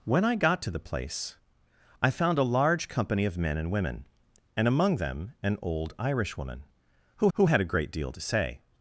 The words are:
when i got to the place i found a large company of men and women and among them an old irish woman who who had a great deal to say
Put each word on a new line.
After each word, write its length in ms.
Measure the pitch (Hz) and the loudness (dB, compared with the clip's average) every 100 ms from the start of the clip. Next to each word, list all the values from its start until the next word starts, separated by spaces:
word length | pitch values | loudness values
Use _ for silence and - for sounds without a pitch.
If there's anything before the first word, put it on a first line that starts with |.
when 220 | - 143 | 2 2
i 100 | 220 | 2
got 280 | 233 165 - | 2 2 2
to 80 | - | -4
the 80 | 82 | -6
place 560 | - 67 64 - - - _ _ _ _ _ - | -6 -6 -6 -8 -10 -14 _ _ _ _ _ -2
i 80 | 131 | 0
found 300 | - 175 151 | 2 0 2
a 140 | 127 | 2
large 340 | 123 147 170 - | 2 2 0 -2
company 360 | - 104 101 | -4 0 0
of 140 | 101 87 | 0 0
men 180 | 82 | -2
and 140 | 76 82 | 0 -2
women 360 | 104 82 60 - _ _ _ _ - | -2 -2 -4 -12 _ _ _ _ 0
and 100 | 113 | 2
among 300 | 135 196 135 | 2 2 0
them 360 | 73 67 101 - | -2 -4 -10 -4
an 160 | 101 104 | -2 -2
old 320 | 87 80 80 - | -2 -4 -4 -4
irish 380 | 131 135 98 - | -4 -2 -4 -6
woman 260 | 65 62 - _ _ _ _ - | -8 -10 -14 _ _ _ _ 2
who 120 | 208 | 2
who 120 | - | 4
had 160 | 185 131 | 4 4
a 100 | 90 | 4
great 200 | 87 73 | 0 0
deal 200 | 80 67 | -4 -4
to 100 | 76 | -6
say 400 | - 113 69 60 _ _ | -2 -2 -2 -6 _ _